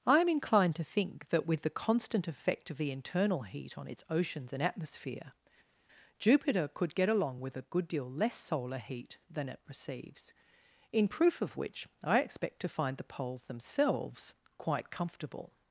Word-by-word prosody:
I 275 +5 +9
am 350 +1 +5
inclined 210 - +5
to 165 - -1
think 155 -4 -2
that, 165 - +3
with 160 -2 +1
the 155 - +1
constant 220 -1 +1
effect 160 0 -2
of 150 - -9
the 150 -2 -1
internal 175 +5 +1
heat 70 -9 -10
on - - -9
its - - -10
oceans 160 -6 -1
and 135 0 -4
atmosphere, 170 -3 -3 0.9
Jupiter 230 - +5
could 170 +1 -2
get 185 +1 +4
along 155 -13 +2
with 130 0 -7
a 130 - -5
good 175 +5 -1
deal 145 -7 -3
less 220 - +1
solar 130 -4 -2
heat 120 +2 -9
than 145 -4 -4
it - - -10
receives, - - -8 0.6
in 215 -2 +5
proof 335 - +4
of - - -2
which - - -5 0.2
I - - +6
expect - - -3
to 180 - -1
find 135 -3 -1
the - - -9
poles 125 -2 -6
themselves 130 - -1 0.2
quite - - -2
comfortable. 170 -4 -6
160 Hz, 175 wpm, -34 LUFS, 135-205 Hz, 0.9 s, I